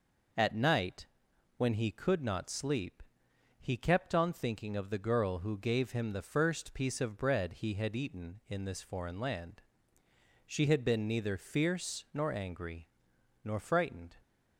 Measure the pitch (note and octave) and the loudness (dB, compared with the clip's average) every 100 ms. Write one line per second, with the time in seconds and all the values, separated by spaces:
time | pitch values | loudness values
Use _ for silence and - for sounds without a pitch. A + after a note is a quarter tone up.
0 | _ _ _ - G#2+ A2 C#3+ C#3+ F2+ - | _ _ _ 2 2 4 4 4 2 -6
1 | - _ _ _ _ _ B2 G#2+ A2+ - | -20 _ _ _ _ _ 2 4 0 0
2 | - F#3 B2 F#2 - - C#3 C#3 F2 _ | 0 2 2 -2 -4 -6 0 0 -2 _
3 | - _ _ _ _ _ - B2+ D#3+ F3+ | -20 _ _ _ _ _ -4 -2 4 2
4 | - E3+ E3+ - B2 G#2+ G#2+ G#2 G2 G#2 | 4 2 2 0 -4 -2 -2 -4 -2 -2
5 | G#2+ A#2+ G2+ F2+ G2+ G#2 A#2 A#2+ B2 A#2+ | 2 2 2 0 -4 -2 0 0 0 -2
6 | A2+ G2 - D3 D#3+ D#3+ - - C3 - | -2 -4 -2 2 2 0 -8 -4 -2 0
7 | A#2+ G#2 C3+ B2+ F2+ - A2 G2+ A2 A2+ | -4 0 0 2 0 -2 -4 -2 -2 -2
8 | C#3+ F2+ E2+ G2 _ G2 G2 F#2 - F#2+ | -6 -8 -10 -12 _ -4 -4 -6 -6 -6
9 | F2 F2+ C3 F#2 E2+ F#2+ _ _ _ _ | -4 -4 -4 -4 -8 -16 _ _ _ _
10 | _ _ _ _ _ - D3 D#3 B2 A2+ | _ _ _ _ _ 0 4 4 4 2
11 | G#2+ A#2 G#2 F#2+ - C#3+ D#3+ F3+ - - | 2 0 0 -4 -2 0 2 0 -4 -8
12 | - C#3 D3+ A#2 F#2+ E2+ E2+ E2 - _ | -8 -4 -2 -2 -6 -6 -8 -8 -14 _
13 | _ _ _ _ G#2+ G#2+ - E3+ E3+ F2 | _ _ _ _ -6 -6 2 2 2 -6
14 | E2+ - _ _ _ | -16 -18 _ _ _